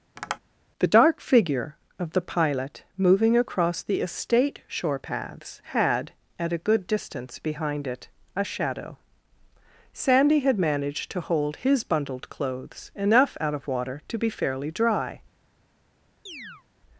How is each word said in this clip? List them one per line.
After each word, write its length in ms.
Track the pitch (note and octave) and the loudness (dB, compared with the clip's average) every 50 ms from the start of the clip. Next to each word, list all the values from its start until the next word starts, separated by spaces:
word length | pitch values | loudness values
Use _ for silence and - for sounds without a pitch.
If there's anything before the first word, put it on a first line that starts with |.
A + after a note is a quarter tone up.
| _ _ _ - - - - - _ _ _ _ _ _ _ _ | _ _ _ -14 -8 -8 -8 -10 _ _ _ _ _ _ _ _
The 80 | - E3+ | 2 6
dark 320 | - A3 C4 E4 D#4+ - | 8 8 8 8 4 0
figure 560 | - - C4+ A#3+ F#3 D#3 C#3 B2+ A#2 - - _ _ _ _ - | 0 6 6 6 6 6 0 -2 -2 -6 -10 _ _ _ _ -8
of 120 | F3+ D#3+ | -8 0
the 100 | - F3+ | 0 -2
pilot, 640 | F3 - - F3 E3 D3 C#3+ B2+ C3 C#3 - - _ _ _ | -2 0 0 0 2 2 0 -2 -4 -6 -10 -18 _ _ _
moving 400 | F#3 F#3+ F3+ F#3 G3 A3+ A3+ A#3 | 2 4 4 6 6 6 4 4
across 460 | A#3+ B3 - - - E3+ F3 F3 - - | 2 2 0 0 0 0 0 -2 -4 -4
the 180 | - G3+ - | -4 -2 -2
estate 640 | E3+ F3+ - - - - A#3 A#3 C#4 C#4+ C#4+ - _ | -2 -4 -6 -10 -2 2 2 2 2 0 -2 -10 _
shore 320 | _ - - - D#3+ C#3 C3+ | _ -8 -4 -2 -2 -4 -4
paths 600 | - - C3+ A#2+ A#2 - - D3+ - - - - _ - - | -6 -6 -6 -6 -6 -8 -12 -14 -16 -18 -18 -18 _ -6 -2
had, 380 | B3 F#3 C#3+ B2 B2 D3 - _ _ _ _ _ - | 0 2 2 0 0 -2 -8 _ _ _ _ _ -6
at 140 | F3 E3 E3+ | -4 -4 -4
a 100 | E3 _ | -2 _
good 240 | G#3+ A3 G#3 F3+ | 0 0 0 0
distance 520 | - G#3+ G#3 - - - C3+ B2+ B2+ - - | -2 -4 -4 -4 -8 -8 -8 -8 -8 -14 -6
behind 480 | - D#3 D3+ D3 D#3+ D3 D3 D3 C#3 | -6 -6 -4 -2 -4 -2 -2 -4 -4
it, 200 | C3+ B2 - - - _ _ - _ _ | -6 -8 -8 -12 -20 _ _ -20 _ _
a 80 | F#3+ G3+ | -6 -6
shadow. 520 | - - - E3+ C#3 B2 B2 - - C#3+ _ _ _ _ _ _ _ _ _ - _ _ _ _ _ _ - _ _ | -4 -4 -4 -4 -4 -4 -6 -8 -12 -14 _ _ _ _ _ _ _ _ _ -20 _ _ _ _ _ _ -20 _ _
Sandy 480 | _ - - C#4 B3+ C4 C#4+ C#4+ D#4 D4+ | _ -4 2 4 4 4 6 4 4 4
had 180 | B3 C4+ B3 | 4 2 2
managed 540 | G3 F3+ D#3 D3 C#3+ C#3+ C#3+ C#3+ - - _ | 2 2 2 0 0 -2 -2 -4 -6 -10 _
to 100 | - F3+ | -6 -8
hold 360 | D#3 - F3 D3+ D3 D3 D3+ | -2 0 0 0 0 -2 -4
his 260 | - - C4 C#4 B3 | -2 0 0 2 2
bundled 480 | - _ F3 D3+ C#3+ C#3 C3 B2+ - _ | 2 _ -2 -2 0 -4 -8 -10 -10 _
clothes 600 | - - D3 C3 B2+ C3 C3 D3 - - - - _ | -6 -4 -4 -4 -4 -6 -10 -14 -16 -18 -20 -16 _
enough 420 | - G3+ G3+ A3 B3 C#4 - - - | -2 2 4 4 4 4 2 -2 -6
out 140 | D#3+ D3+ D3+ | -4 -4 -4
of 120 | C#3+ - | -4 -4
water 360 | - C3 B2 B2+ C3 C3 D3 _ | -4 -4 -2 -2 -4 -8 -10 _
to 120 | - - G#3 | -8 -4 -2
be 120 | A#3 A3+ | -2 -2
fairly 400 | - - E3+ C#3 C3 C3+ C#3 D#3 | -2 -2 -2 -2 -2 -4 -6 -6
dry. 500 | D#3+ - A3+ A#3 G#3+ D#3+ C3 A#2+ F#2+ - - _ _ _ _ _ _ _ _ _ _ _ _ _ _ _ _ _ _ _ _ - - - - C6+ C6+ C6+ B5+ _ _ _ _ _ - | -2 0 0 0 2 0 -2 -6 -8 -14 -18 _ _ _ _ _ _ _ _ _ _ _ _ _ _ _ _ _ _ _ _ -18 -16 -16 -16 -16 -18 -20 _ _ _ _ _ _ -20